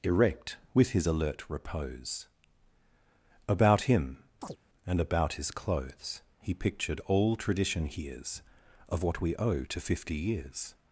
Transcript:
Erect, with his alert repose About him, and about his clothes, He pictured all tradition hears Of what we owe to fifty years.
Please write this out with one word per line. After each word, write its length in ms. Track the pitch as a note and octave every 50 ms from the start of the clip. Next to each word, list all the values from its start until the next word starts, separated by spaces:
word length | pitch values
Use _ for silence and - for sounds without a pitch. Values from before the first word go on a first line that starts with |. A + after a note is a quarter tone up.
| -
Erect, 540 | F2+ F2 F#2 A#2 G2+ - - - - - - - _ _
with 180 | B2+ B2+ -
his 180 | - F#2 D#2+
alert 360 | E2 D#2+ D#2+ D#2+ D2+ C#2+ - - -
repose 760 | D2 C#2+ - - - D#2+ D2 C2 B1+ C2 B1 - - - - _ _ _ _ _ _ _ _ _ _ _ _ _ _ _ _ _ _ _ _ _ _ - _
About 340 | - G#2 F2+ A2+ G#2+ G#2 G2+ -
him, 420 | - B2+ F#2 C#2 C2 C2+ - - _ _ _ - - - _ _ _ _ _ _
and 140 | F#2 F2+ F2
about 340 | E2 - E2+ E2 D#2+ D2 -
his 160 | - D2+ -
clothes, 720 | - - - - F2+ C#2+ C2 C2 - - - - - - _ _ _ _
He 100 | - -
pictured 480 | F2 - - G2+ - - - - D#2 - -
all 280 | - G2 G2 G#2 A2 A2+
tradition 520 | A2 - - F#2+ F#2 G2 - - E2+ D#2
hears 560 | D2 - - D2 C#2 B1+ A#1 - - - - - - - - _ - - - - -
Of 120 | - E2
what 200 | F2+ F2 E2+ -
we 120 | F2+ E2 -
owe 280 | - - A#2+ F#2 C#2 C2
to 160 | - - -
fifty 360 | - - F2 - - - E2
years. 580 | D2+ D#2+ G#2+ A2+ E2+ C2+ C2+ - - - - - _ _ _